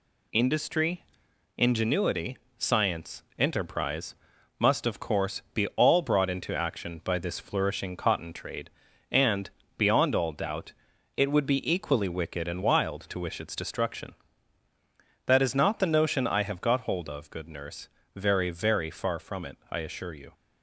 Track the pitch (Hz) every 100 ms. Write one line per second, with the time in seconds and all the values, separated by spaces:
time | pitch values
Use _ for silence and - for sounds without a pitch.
0 | _ _ _ 107 127 156 - 160 160 175
1 | _ _ _ _ _ - 123 113 113 160
2 | 185 92 87 131 _ _ - 113 101 82
3 | - - _ - 139 120 85 - 73 76
4 | - - _ _ _ _ 120 143 120 -
5 | - 104 95 - _ - 101 - 123 175
6 | 147 101 92 92 - 80 85 - 87 82
7 | - 90 85 - - 98 98 - 92 90
8 | 113 107 85 - 78 73 73 _ _ _
9 | _ 123 131 101 98 _ _ - 101 113
10 | 160 107 82 78 78 78 - _ _ _
11 | _ - 139 147 135 139 - 185 - 120
12 | 98 87 85 87 85 87 101 156 90 73
13 | - 92 87 - - - 107 - 117 -
14 | - - _ _ _ _ _ _ _ _
15 | _ _ - 131 131 139 165 220 175 156
16 | 156 - 123 101 101 90 120 127 117 92
17 | 80 73 - 82 76 76 71 - - _
18 | _ 101 101 98 90 85 110 104 80 -
19 | 95 85 - 95 76 - _ 85 80 -
20 | 90 76 69 _ _ _